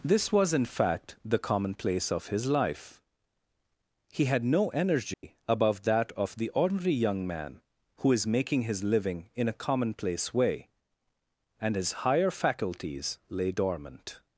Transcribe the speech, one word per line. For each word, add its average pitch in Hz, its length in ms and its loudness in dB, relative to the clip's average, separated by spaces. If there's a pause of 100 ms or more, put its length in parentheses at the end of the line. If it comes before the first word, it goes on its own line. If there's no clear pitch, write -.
This 196 280 2
was 196 200 4
in 139 140 2
fact - 580 0
the 113 140 2
commonplace 98 720 0
of 87 180 -4
his 110 180 -2
life. - 560 -2 (1080)
He 151 140 2
had 131 180 0
no 160 260 2
energy - 680 -2 (100)
above 107 360 2
that 110 300 0
of 101 240 -4
the 113 120 -4
ordinary 180 440 2
young 101 340 0
man 78 340 -6 (360)
who 135 140 2
is 110 140 2
making 123 380 0
his 104 200 -2
living 98 520 0
in 120 120 0
a 110 60 -2
commonplace 110 800 -2
way, 113 360 0 (920)
and 110 160 -2
his 92 280 -4
higher 165 280 4
faculties 90 880 -4 (100)
lay 92 220 -2
dormant. 87 720 -4 (160)